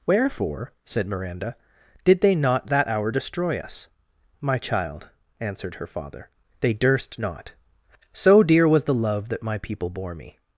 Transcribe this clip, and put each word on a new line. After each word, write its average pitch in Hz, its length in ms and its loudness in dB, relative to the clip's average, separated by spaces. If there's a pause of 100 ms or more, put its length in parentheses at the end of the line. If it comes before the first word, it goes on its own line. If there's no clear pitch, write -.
"Wherefore," 147 680 -2 (120)
said 101 220 -2
Miranda, 92 480 -6 (480)
"did 185 180 6
they 196 140 4
not 131 320 0
that 139 200 0
hour 110 240 -2
destroy 139 480 -4
us?" - 300 -12 (520)
"My 135 180 -2
child," 82 520 -6 (300)
answered 95 360 -6
her - 100 -8
father, - 440 -12 (300)
"they 123 120 2
durst 127 480 0
not, 95 340 -8 (600)
so 202 300 6
dear 165 260 6
was 151 160 4
the 139 100 0
love 110 340 -2
that 113 140 -6
my 110 160 -4
people 92 300 -6
bore 90 260 -8
me. 69 240 -16 (180)